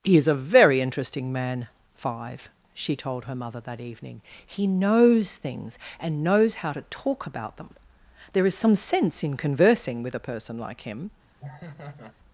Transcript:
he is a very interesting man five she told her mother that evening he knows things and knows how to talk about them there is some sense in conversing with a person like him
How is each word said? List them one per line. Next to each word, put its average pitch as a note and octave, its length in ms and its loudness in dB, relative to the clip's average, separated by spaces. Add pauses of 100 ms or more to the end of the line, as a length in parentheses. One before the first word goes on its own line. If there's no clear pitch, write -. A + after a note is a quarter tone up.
he F#3+ 140 6
is C#3+ 100 6
a D3+ 80 4
very C#3+ 460 6
interesting C3 500 -4
man B2+ 360 -4 (260)
five A#2+ 560 -8 (240)
she - 220 -4
told B2+ 300 -6
her B2+ 100 -8
mother A#2+ 240 -8
that A#2 200 -12
evening A#2+ 440 -14 (200)
he - 220 -4
knows G#3+ 680 4
things A2+ 420 -10 (220)
and D3+ 240 -4
knows G#3+ 420 2
how D3+ 80 -4
to C#3 120 -10
talk - 440 -6
about A#2 320 -10
them - 180 -18 (580)
there F#3+ 120 2
is F#3+ 120 2
some A3+ 180 4
sense A#3+ 480 0
in C#3+ 140 -4
conversing C#3+ 680 2
with A#2+ 140 -6
a - 100 -8
person A#2 320 -10
like G#2+ 220 -10
him B2 320 -12 (1200)